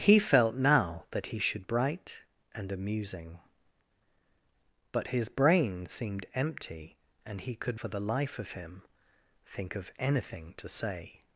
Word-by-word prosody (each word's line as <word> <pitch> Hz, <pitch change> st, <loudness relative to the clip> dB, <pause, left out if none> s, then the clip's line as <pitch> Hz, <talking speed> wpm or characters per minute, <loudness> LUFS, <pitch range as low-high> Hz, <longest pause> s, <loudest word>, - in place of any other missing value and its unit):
He 205 Hz, +1 st, +10 dB
felt 125 Hz, -, +6 dB
now 130 Hz, -, +4 dB
that -, -, -3 dB
he -, -, -5 dB
should -, -, 0 dB
bright 125 Hz, -, -2 dB, 0.3 s
and 100 Hz, -2 st, -6 dB
amusing, 95 Hz, -4 st, -5 dB, 1.6 s
but -, -, -1 dB
his 120 Hz, -3 st, 0 dB
brain 135 Hz, -, +4 dB
seemed 100 Hz, -5 st, -4 dB
empty 130 Hz, -, -4 dB, 0.3 s
and 100 Hz, -3 st, -7 dB
he 120 Hz, +4 st, -6 dB
could 120 Hz, -1 st, -4 dB
for 110 Hz, -, -6 dB
the 100 Hz, -, -4 dB
life 115 Hz, +8 st, -1 dB
of 105 Hz, -, -6 dB
him 90 Hz, 0 st, -11 dB, 0.6 s
think 95 Hz, -2 st, -8 dB
of 100 Hz, -3 st, -7 dB
anything 125 Hz, -, -2 dB
to -, -, -7 dB
say. -, -, -3 dB
105 Hz, 145 wpm, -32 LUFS, 95-130 Hz, 1.6 s, He